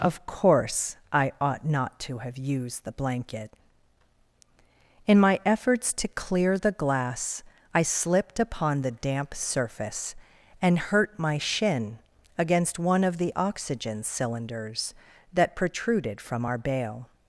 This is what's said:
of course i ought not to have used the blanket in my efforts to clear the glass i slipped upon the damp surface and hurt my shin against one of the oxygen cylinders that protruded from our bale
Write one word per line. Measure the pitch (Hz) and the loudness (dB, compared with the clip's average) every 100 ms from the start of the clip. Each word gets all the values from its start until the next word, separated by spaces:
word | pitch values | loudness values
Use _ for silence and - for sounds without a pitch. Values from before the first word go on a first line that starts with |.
of | 180 - | 0 0
course | - - 190 143 113 - - - _ | -12 2 6 6 4 -4 -6 -8 _
i | 147 135 - | 0 0 0
ought | 143 131 | -2 0
not | 156 147 127 _ | -2 0 -2 _
to | - 123 | -10 -8
have | 123 | -10
used | 127 135 135 123 - | -8 -4 -4 -4 -10
the | - | -10
blanket | 117 135 123 120 110 107 _ _ _ _ _ _ _ _ _ _ _ _ _ _ _ | -4 -2 -2 -6 -10 -12 _ _ _ _ _ _ _ _ _ _ _ _ _ _ _
in | - 208 | 6 8
my | 196 196 | 8 4
efforts | 208 220 - 247 - | 2 2 2 0 0
to | - - | -4 -6
clear | - - 180 180 190 | -8 -2 2 2 2
the | 214 | 0
glass | 185 143 135 123 127 - - - _ _ | 0 0 0 0 -4 -6 -8 -12 _ _
i | 170 | 0
slipped | 165 - 170 180 - - | 2 0 2 2 2 -2
upon | 226 - 156 143 | -2 0 0 0
the | 131 | -2
damp | 117 139 135 139 | -4 -4 -2 -4
surface | - - 143 120 - 104 - - - - _ _ - | -8 -4 -2 -2 -6 -8 -8 -10 -12 -20 _ _ 0
and | 180 175 | 4 4
hurt | - 208 214 - | 4 2 2 -2
my | 156 147 | -2 -2
shin | - - 214 139 107 113 _ _ _ - | -2 0 0 0 -4 -10 _ _ _ -4
against | 165 175 175 - | 2 2 2 -2
one | 175 185 | 2 4
of | 190 170 | 2 0
the | 175 | -2
oxygen | - 190 - - 127 113 107 | 0 -2 -4 -8 -6 -6 -6
cylinders | - - 123 117 113 117 110 110 - - - - _ | -6 -4 -4 -4 -6 -8 -8 -8 -8 -12 -20 -20 _
that | 175 170 | 2 2
protruded | - 190 - - 226 117 101 | 2 -4 -2 0 0 -2 -10
from | - 120 | -6 -4
our | 120 123 | -2 -2
bale | 135 131 113 113 123 _ | -2 -2 -4 -8 -16 _